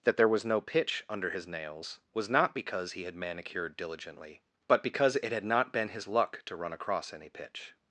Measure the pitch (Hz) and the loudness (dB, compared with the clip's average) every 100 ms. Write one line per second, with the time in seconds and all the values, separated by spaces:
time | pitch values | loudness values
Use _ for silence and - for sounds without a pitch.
0 | - 113 113 110 113 107 - 160 165 - | 4 6 6 6 2 0 2 0 0 -4
1 | - 104 92 92 85 82 78 78 82 - | -6 -6 -4 -4 -6 -8 -8 -10 -12 -16
2 | _ 110 104 135 175 131 - 98 90 92 | _ -4 2 2 2 -2 -6 -4 -4 -6
3 | 90 87 87 85 85 90 82 76 85 80 | -8 -6 -6 -6 -6 -6 -6 -6 -8 -8
4 | 82 76 78 76 _ _ - 123 120 - | -12 -14 -16 -18 _ _ 4 4 4 4
5 | 139 135 117 113 104 117 127 113 107 107 | 4 4 0 -2 2 2 4 0 -2 -4
6 | 95 113 104 - - 85 85 82 - 92 | 0 2 2 -2 -12 -6 -6 -4 -2 -2
7 | - 78 78 - 73 - - _ _ | -2 -14 -14 -12 -12 -12 -16 _ _